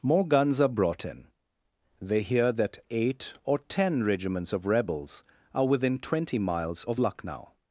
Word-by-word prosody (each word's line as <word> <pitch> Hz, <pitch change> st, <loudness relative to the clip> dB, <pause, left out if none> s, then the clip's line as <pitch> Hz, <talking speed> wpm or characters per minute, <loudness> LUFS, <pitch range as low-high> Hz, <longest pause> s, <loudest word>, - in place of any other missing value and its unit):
More 165 Hz, +8 st, +4 dB
guns 140 Hz, -1 st, +4 dB
are 140 Hz, -, +7 dB
brought 100 Hz, -, 0 dB
in. -, -, -11 dB, 0.7 s
They 105 Hz, +3 st, 0 dB
hear 120 Hz, +1 st, +3 dB
that 110 Hz, -3 st, -2 dB
eight 120 Hz, +3 st, -2 dB
or 140 Hz, +1 st, +1 dB
ten 155 Hz, -3 st, 0 dB
regiments 95 Hz, -3 st, -1 dB
of 100 Hz, -2 st, -3 dB
rebels 100 Hz, -, -1 dB, 0.3 s
are 130 Hz, 0 st, +2 dB
within 130 Hz, -1 st, +2 dB
twenty 160 Hz, -6 st, -1 dB
miles 85 Hz, -3 st, -3 dB
of 120 Hz, +1 st, -2 dB
Lucknow. 125 Hz, -, -3 dB
120 Hz, 155 wpm, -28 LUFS, 100-140 Hz, 0.7 s, are